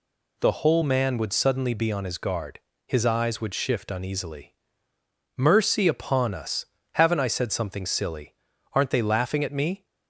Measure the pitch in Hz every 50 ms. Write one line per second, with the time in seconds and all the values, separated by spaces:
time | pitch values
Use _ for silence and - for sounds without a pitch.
0 | _ _ _ _ _ _ _ _ - 113 101 - - 151 160 170 160 143 131 131
1 | 131 135 127 113 110 101 - - - 135 127 131 131 123 117 104 113 110 104 101
2 | 98 92 87 - - 101 92 87 78 73 - - _ _ _ _ _ _ - 123
3 | 107 117 113 117 117 117 113 - 113 104 - - - - 120 98 - - 98 90
4 | 92 95 98 92 - 82 78 73 - _ _ _ _ _ _ _ _ _ _ _
5 | _ _ _ _ _ _ _ - 131 147 180 220 208 - - - 202 175 143 -
6 | - - 139 131 123 110 98 80 76 - - - - _ _ _ _ _ _ -
7 | 165 160 175 156 131 117 - - 127 110 - - 110 98 - 101 95 - - -
8 | 104 87 82 76 73 - _ _ _ _ _ _ _ _ - 139 139 - - 127
9 | 110 104 110 113 123 - - 147 147 123 143 139 143 165 196 - _ _ _ _
10 | _